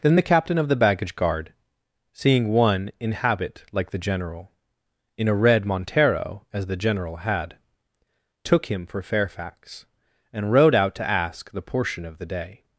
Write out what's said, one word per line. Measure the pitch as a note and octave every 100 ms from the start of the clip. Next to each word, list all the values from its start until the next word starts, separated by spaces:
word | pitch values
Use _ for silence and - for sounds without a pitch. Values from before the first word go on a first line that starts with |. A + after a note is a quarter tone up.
Then | D3+
the | F3
captain | - E3+ - E3+
of | D3
the | C3
baggage | G#2+ F#2+ F#2+ -
guard, | F2 D#2+ D#2+ _ _ _ _ _ _
seeing | - C#3 C3 A2
one | A2+ A2+ F#2+ G2 _
in | A2+
habit | G#2+ B2 G2+ F2+ - _
like | G2+ F2+
the | F#2+
general, | G2+ F#2+ F2 E2 F#2+ _ _ _ _ _ _ -
in | A2
a |
red | G2+ A#2 A2+ G2+
montero, | F#2 F2+ D3+ C#3+ E2+ - G2+ _
as | G#2 F#2+
the | F#2
general | G#2+ G2+ F2 E2
had, | G#2 F#2+ D#2 - _ _ _ _ _ _ _ _
took | - E3+ -
him | G2 F2
for | G2+
Fairfax, | - G#2+ G2 - F2 _ - - _ _ _ _ _
and | A2 G#2
rode | B2 D#3
out | A#2+ G2 -
to | F#2
ask | G2 E2+ - -
the | F#2
portion | - C3 A#2+ - E2+
of | D#2+
the | E2+
day. | F#2 E2 G2+ _